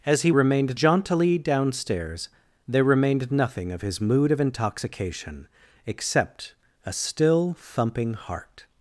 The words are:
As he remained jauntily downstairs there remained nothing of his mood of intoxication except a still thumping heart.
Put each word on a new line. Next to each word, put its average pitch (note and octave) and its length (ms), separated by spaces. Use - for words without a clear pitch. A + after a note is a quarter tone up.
As D3 180
he E3 80
remained C3+ 480
jauntily F3 640
downstairs B2+ 920
there C3 160
remained C3+ 480
nothing A#2+ 400
of F2 100
his G2 180
mood C3 320
of D3 80
intoxication G#2 1080
except - 680
a F#2 80
still E3 680
thumping A#2 540
heart. - 540